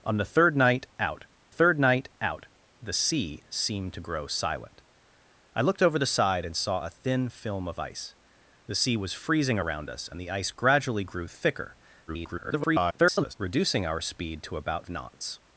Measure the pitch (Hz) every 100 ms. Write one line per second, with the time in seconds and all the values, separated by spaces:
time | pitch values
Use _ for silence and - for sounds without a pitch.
0 | - 107 98 156 170 143 127 127 - -
1 | 90 71 - _ _ - 170 156 135 127
2 | - _ 101 76 - _ _ _ 110 -
3 | - 160 82 76 _ - - 101 95 87
4 | 82 80 73 - 87 73 55 - _ _
5 | _ _ _ _ _ - 143 190 175 151
6 | 139 - 101 92 85 82 - 92 82 -
7 | 127 131 123 - 113 98 90 82 69 -
8 | - - _ _ _ _ - 104 131 113
9 | 95 - - 160 131 107 82 76 67 60
10 | - 85 90 98 95 - 123 143 135 107
11 | 92 90 87 - 160 - - - - -
12 | - 80 82 87 - 151 151 160 87 -
13 | 175 - 156 - 92 127 190 120 85 80
14 | - - 82 78 - 80 78 80 - 82
15 | 60 _ - - _